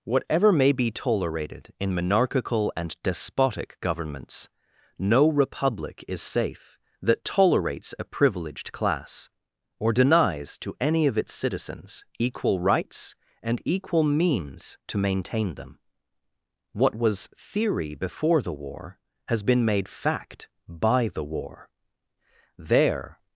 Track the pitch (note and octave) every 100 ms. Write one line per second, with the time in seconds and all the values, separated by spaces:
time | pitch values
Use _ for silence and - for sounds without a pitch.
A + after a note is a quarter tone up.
0 | - B2+ - E3 G#3 E3 C3+ C3 A#2+ -
1 | C3+ G#2+ E2+ D#2+ D2+ C#2+ - _ G2 F2+
2 | F2+ G#2 B2 C3 - A2+ G#2 - E2+ -
3 | F#2+ F2 - - C3+ E2+ - - F2+ E2
4 | D#2 C#2+ - - - _ _ _ _ -
5 | G2 A#2 D#3 D3 C3 - C3+ G2 D2 -
6 | - F2+ - A#2+ F2+ - - _ _ _
7 | G#2 A2+ - - F#3+ B2 E2 C#2+ - -
8 | - - C#3 F#2+ D#2+ C#2+ - - G#2 D2
9 | C#2+ - - _ _ _ _ _ A2 A2+
10 | C3 E3+ A#2+ D2 D2 - G2+ - C#3+ D#3+
11 | D3 G#2+ - - C3 - - - F#2+ -
12 | - _ B2 - A#2+ F#2+ F2+ B2 - -
13 | - - _ _ A2+ A#2+ - F#3+ - E3
14 | D3+ D3 F3+ A#2 C#2+ C#2+ - - - G#2
15 | G2 F#2+ F2+ A2+ G#2 D2 C2+ - _ _
16 | _ _ _ _ _ _ _ G2 B2 A2
17 | A#2 G2+ - - - G3+ A3+ A#2+ D2+ D2
18 | F#2 - D#3+ D#3+ F2+ D2 C#2 C#2 E2+ -
19 | _ _ - A#2 G#2 B2 A2+ G#2 F#2 -
20 | D3+ C3+ - - - _ - E2+ B2+ B2+
21 | A2+ - D2+ D2+ C#2 - - _ _ _
22 | _ _ _ _ _ - D#2+ A#2+ D3 D2
23 | C2 - _